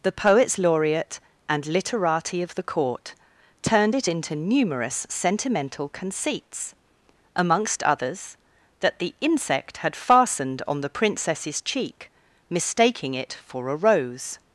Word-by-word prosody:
The 190 - +2
poets 210 +6 +5
laureate 160 -3 +1 0.3
and 150 -1 -1
literati 175 -1 0
of 175 - -7
the 185 - -5
court 125 -8 -3 0.5
turned 215 +2 +4
it 265 -8 0
into 165 -3 -2
numerous 155 - 0
sentimental 180 - -1
conceits; 190 - -5 0.6
amongst 180 +5 +2
others, - - -1 0.4
that - - +1
the - - -4
insect 310 -1 0
had - - -2
fastened 180 - +4
on 145 0 -2
the 140 - -4
princess's 165 -8 -1
cheek - - -5 0.4
mistaking 175 - +2
it 130 0 -5
for 130 0 -9
a 140 - -1
rose. 135 - +1
175 Hz, 125 wpm, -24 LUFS, 145-215 Hz, 0.6 s, poets